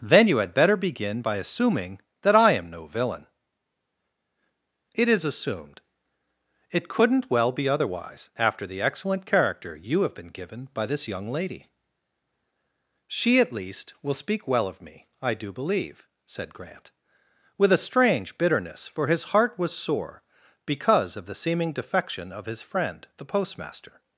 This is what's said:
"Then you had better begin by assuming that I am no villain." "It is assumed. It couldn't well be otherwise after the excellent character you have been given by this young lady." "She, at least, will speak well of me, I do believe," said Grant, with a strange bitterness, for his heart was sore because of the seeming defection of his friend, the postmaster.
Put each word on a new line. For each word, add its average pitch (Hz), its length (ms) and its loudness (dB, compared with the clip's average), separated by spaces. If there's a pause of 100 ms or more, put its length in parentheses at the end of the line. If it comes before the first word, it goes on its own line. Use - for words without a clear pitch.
"Then 165 260 8
you 160 100 4
had 98 160 0
better 180 240 4
begin 120 440 -4
by 110 180 -2
assuming 101 640 -2 (200)
that 202 140 4
I 220 180 8
am 85 180 -4
no 82 160 -12
villain." 113 400 -4 (1700)
"It 226 140 2
is 196 160 2
assumed. 90 560 -4 (920)
It 170 180 -2
couldn't 240 420 2
well 120 200 4
be 135 160 -4
otherwise 101 680 -4
after 110 280 2
the 92 160 -8
excellent 190 440 -2
character 101 500 0
you 117 280 -2
have 151 120 -2
been 87 140 -14
given 110 440 -12
by 110 140 -2
this 139 220 -4
young 98 200 -6
lady." 143 400 -8 (1400)
"She, 247 340 2
at 240 100 2
least, 98 500 -8
will 139 140 -2
speak - 320 -4
well 117 220 2
of 90 120 -10
me, 78 260 -20 (140)
I 120 140 0
do 101 160 -8
believe," 131 560 -6 (180)
said - 300 -10
Grant, - 380 -18 (640)
with 196 160 6
a - 140 4
strange 196 500 2
bitterness, 120 500 0
for 147 220 -2
his 160 260 0
heart 226 240 2
was 175 160 -2
sore 90 480 -4 (420)
because 143 520 2
of 92 80 -12
the 95 100 -10
seeming 165 380 -2
defection 123 580 -4
of 98 140 -12
his 110 160 -6
friend, 151 440 -6 (120)
the 143 80 -14
postmaster. - 760 -6 (160)